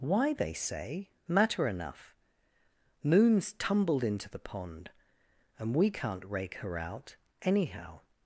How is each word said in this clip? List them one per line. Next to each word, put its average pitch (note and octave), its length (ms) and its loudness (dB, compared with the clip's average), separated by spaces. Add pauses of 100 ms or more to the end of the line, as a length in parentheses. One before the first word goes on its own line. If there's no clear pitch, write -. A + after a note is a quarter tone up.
Why," A3 320 2
they E2 200 0
say, G#2 580 -6 (160)
matter F#3 400 4
enough! F2 480 -6 (880)
Moon's G3+ 500 6
tumbled E3+ 500 2
into G#2 260 -2
the - 100 -12
pond, F2 520 -10 (680)
and A2+ 160 -2
we F#3+ 140 4
can't G#2+ 340 -4
rake F#2+ 340 -6
her F2+ 200 -6
out F2 400 -8 (240)
anyhow!" G2+ 600 -2 (240)